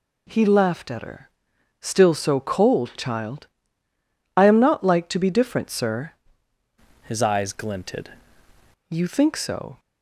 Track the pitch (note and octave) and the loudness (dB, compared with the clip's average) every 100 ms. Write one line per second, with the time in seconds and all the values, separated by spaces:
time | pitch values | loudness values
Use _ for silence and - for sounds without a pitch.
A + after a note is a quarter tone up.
0 | _ _ _ A3+ G3+ G3+ F#3 E3 - A#2 | _ _ _ 0 4 4 2 -2 -10 -12
1 | - - - _ _ _ _ _ - - | -12 -16 -20 _ _ _ _ _ -6 4
2 | F#3 D3+ - C#3 - - A3 G#3+ A#2+ - | 4 4 -2 -2 -2 2 2 2 -2 -8
3 | C3 A2+ A2 D3 - _ _ _ _ _ | -6 -6 -8 -12 -18 _ _ _ _ _
4 | _ _ _ - G3+ A3 C4 D#4 F#3+ F3 | _ _ _ 4 6 6 4 2 0 0
5 | E3+ F#3 F#3+ F3+ B3+ C3 - - A#2 A2 | 0 -4 0 0 0 -4 -6 -6 -6 -6
6 | D#3+ _ _ _ _ _ _ _ _ _ | -10 _ _ _ _ _ _ _ _ _
7 | - A2+ A2+ G2+ G2+ - A2 G2 - - | -10 -2 0 0 -4 -8 -8 -8 -10 -14
8 | - - _ _ _ _ _ _ _ E3 | -14 -20 _ _ _ _ _ _ _ -6
9 | F3 - D4+ - - G2 - B2+ _ _ | -4 0 0 0 -8 -8 -10 -18 _ _